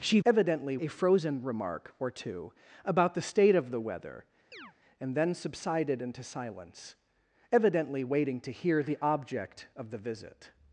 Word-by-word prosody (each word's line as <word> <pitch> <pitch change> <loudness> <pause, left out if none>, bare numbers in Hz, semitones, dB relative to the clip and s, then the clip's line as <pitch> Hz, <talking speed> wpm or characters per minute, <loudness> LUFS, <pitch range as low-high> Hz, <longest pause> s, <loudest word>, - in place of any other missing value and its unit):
She 215 - +5
evidently 165 - +3
a 155 - -4
frozen 165 -5 +2
remark 125 -4 -6
or - - -3
two - - -10 0.3
about 175 -1 +3
the 175 - -3
state 205 +1 +6
of 130 -8 +1
the 120 - -3
weather, 110 -1 -9 0.7
and 130 0 -6
then 160 +3 +2
subsided 160 -4 -3
into 125 0 -8
silence, 105 -9 -11 0.6
evidently 165 - +3
waiting 135 -1 0
to 135 - -9
hear 155 +3 +1
the 145 0 -3
object 150 -4 -3
of 110 - -12
the 120 - -7
visit. 110 0 -11
145 Hz, 150 wpm, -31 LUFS, 125-175 Hz, 0.7 s, state